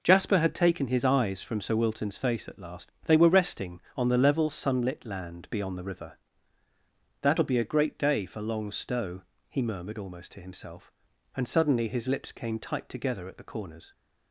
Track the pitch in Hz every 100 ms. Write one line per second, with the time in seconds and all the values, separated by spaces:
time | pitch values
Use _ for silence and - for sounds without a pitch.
0 | - 190 - 185 160 - 170 165 123 127
1 | 131 135 107 95 - 110 - 113 113 -
2 | 104 - 127 117 - - 90 87 - _
3 | - 156 170 185 175 - 92 87 _ -
4 | 123 123 135 147 156 - 147 127 120 123
5 | 117 98 87 87 - 107 98 90 92 92
6 | 82 - _ _ _ _ _ _ _ _
7 | _ _ 143 160 147 123 113 151 151 -
8 | 147 131 92 107 107 110 104 - - 123
9 | 95 92 _ _ _ 143 117 95 92 107
10 | 98 87 - - 90 - 90 85 - _
11 | _ _ _ - 123 165 151 120 113 120
12 | 120 131 - - 117 110 - 143 - 123
13 | 131 110 90 - - 117 92 80 - _
14 | _ _ _